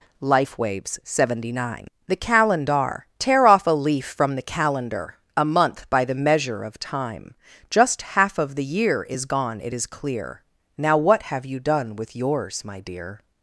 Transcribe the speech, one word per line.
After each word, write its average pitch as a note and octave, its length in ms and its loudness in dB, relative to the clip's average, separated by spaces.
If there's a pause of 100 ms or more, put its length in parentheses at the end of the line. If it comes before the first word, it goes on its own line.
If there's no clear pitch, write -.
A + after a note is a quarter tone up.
(180)
LIFE C#3 380 2
WAVES G2+ 460 -6
seventy A#2+ 520 -2
nine B2 300 -6 (220)
THE F#3 80 0
CALENDAR D#3+ 880 2 (140)
Tear C4 260 4
off G3+ 220 8
a D#3+ 100 4
leaf C#3+ 300 0
from C#3 280 0
the B2+ 60 -4
calendar, B2 760 -4 (200)
A D3+ 80 2
month D#3 460 2
by C3 140 2
the B2+ 100 -4
measure C3+ 480 0
of G#2+ 160 -12
time, A#2+ 560 -8 (340)
Just A#3+ 320 2
half - 380 0
of C#3+ 160 -2
the C#3 100 -2
year D#3 380 0
Is C3 220 -8
gone B2 360 -2
it A#2+ 140 -6
is A#2+ 120 -6
clear, A2+ 560 -8 (360)
Now D#3 180 2
what F3+ 280 2
have C3 220 -6
you C3 140 -8
done C3 380 -2
with A2 180 -10
yours, B2 480 -4
my G2+ 160 -12
dear? F#2 440 -12 (200)